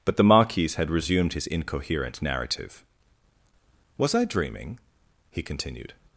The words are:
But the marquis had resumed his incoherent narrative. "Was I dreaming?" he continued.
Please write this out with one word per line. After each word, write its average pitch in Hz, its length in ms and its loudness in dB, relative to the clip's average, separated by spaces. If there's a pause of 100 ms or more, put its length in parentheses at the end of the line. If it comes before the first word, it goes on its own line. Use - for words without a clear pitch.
But 95 120 0
the 107 60 6
marquis 107 540 6
had 80 120 -2
resumed 85 440 0
his - 140 -6
incoherent 73 760 -6
narrative. 64 640 -6 (1120)
"Was 143 180 0
I 240 100 4
dreaming?" 67 540 -4 (520)
he - 120 -6
continued. 64 520 -10 (220)